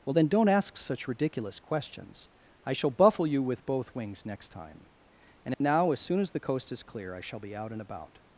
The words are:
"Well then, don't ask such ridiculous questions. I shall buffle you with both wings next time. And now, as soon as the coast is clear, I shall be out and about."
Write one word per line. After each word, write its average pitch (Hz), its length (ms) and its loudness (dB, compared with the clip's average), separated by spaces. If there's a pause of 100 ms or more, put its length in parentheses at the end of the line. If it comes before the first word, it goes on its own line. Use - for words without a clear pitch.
"Well 135 80 -2
then, 160 140 6
don't 202 220 6
ask 196 280 2
such - 300 -6
ridiculous 123 520 -4
questions. - 720 -8 (360)
I 135 80 -2
shall 139 180 0
buffle 180 360 6
you 143 160 2
with 127 220 -2
both 131 300 -4
wings 107 300 -8
next 104 240 -10
time. 80 380 -16 (580)
And 127 140 -4
now, 156 320 2
as 131 80 -2
soon 180 200 -2
as 196 120 -2
the 151 80 -6
coast - 320 -4
is 127 120 -10
clear, 92 320 -10
I 90 60 -10
shall 110 180 -10
be 104 160 -12
out 110 160 -8
and 110 100 -10
about." 98 380 -14 (180)